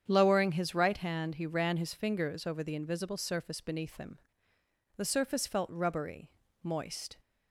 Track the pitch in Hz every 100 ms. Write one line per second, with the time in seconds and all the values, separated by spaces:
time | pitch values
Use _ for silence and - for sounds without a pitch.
0 | - 196 196 196 196 165 175 175 180 202
1 | 175 165 160 156 160 165 170 170 165 -
2 | 214 202 151 156 175 156 156 151 151 170
3 | 185 196 - 170 - 156 - 160 160 -
4 | 147 - _ _ _ _ _ _ _ -
5 | 202 269 262 269 - 202 180 170 175 165
6 | 127 - - _ _ _ 170 160 - -
7 | - - _ _ _